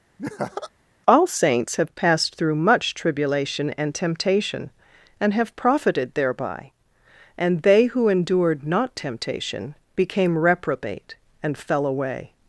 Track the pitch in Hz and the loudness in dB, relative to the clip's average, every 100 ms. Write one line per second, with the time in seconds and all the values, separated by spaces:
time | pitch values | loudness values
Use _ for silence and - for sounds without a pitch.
0 | _ _ 233 427 - - - _ _ _ | _ _ -12 -8 -8 -8 -14 _ _ _
1 | - 262 359 - 160 120 - - 165 - | 4 6 4 2 2 2 0 -2 -4 0
2 | 175 160 - - 160 151 175 240 - - | 2 2 0 -2 -2 2 2 2 0 -4
3 | 170 143 143 143 139 - 147 - 151 - | -4 -2 -2 -2 -2 -4 -6 -4 -6 -2
4 | 170 165 196 196 - - - _ _ _ | -4 -2 0 0 -2 -8 -10 _ _ _
5 | _ _ 208 208 226 - 240 294 208 170 | _ _ 0 0 -4 0 2 2 2 0
6 | 127 - 135 123 117 78 135 _ _ _ | -4 -2 -2 -2 -6 -8 -14 _ _ _
7 | _ - - - 175 180 202 202 247 254 | _ -20 -20 -4 0 2 6 6 4 2
8 | 226 185 170 185 175 156 147 180 254 - | 2 2 2 2 2 0 -2 -2 -2 -6
9 | 147 113 - 127 - 107 110 - _ - | -8 -6 -6 -6 -6 -8 -10 -14 _ -4
10 | 185 - 180 160 170 175 - 135 110 95 | -2 0 2 2 2 2 -2 -4 -6 -10
11 | - - _ _ 156 139 - 147 143 135 | -14 -20 _ _ -6 -6 -2 -2 0 -2
12 | 135 123 - _ | -4 -6 -12 _